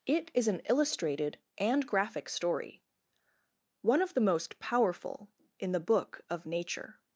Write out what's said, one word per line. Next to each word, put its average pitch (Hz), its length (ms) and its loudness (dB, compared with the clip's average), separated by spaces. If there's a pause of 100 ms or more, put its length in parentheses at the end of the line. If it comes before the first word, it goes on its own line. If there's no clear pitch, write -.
It 277 260 0
is 233 140 2
an 190 200 0
illustrated 151 680 0 (220)
and 254 260 2
graphic 208 420 -2
story,' - 540 -4 (1000)
one 254 180 4
of 370 140 -4
the 262 60 4
most 180 360 0
powerful - 720 -2 (300)
in 185 140 -2
the 180 60 0
book 220 480 0
of 170 200 -6
Nature. 175 560 -8 (120)